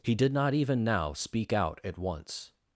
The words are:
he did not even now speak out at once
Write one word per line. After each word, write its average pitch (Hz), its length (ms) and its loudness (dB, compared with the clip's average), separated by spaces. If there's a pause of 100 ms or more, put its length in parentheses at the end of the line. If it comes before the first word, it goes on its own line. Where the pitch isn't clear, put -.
he 117 120 2
did 131 180 2
not 139 200 2
even 135 300 2
now 90 300 2
speak 113 400 -2
out 90 300 0
at 92 140 -8
once - 560 -8 (220)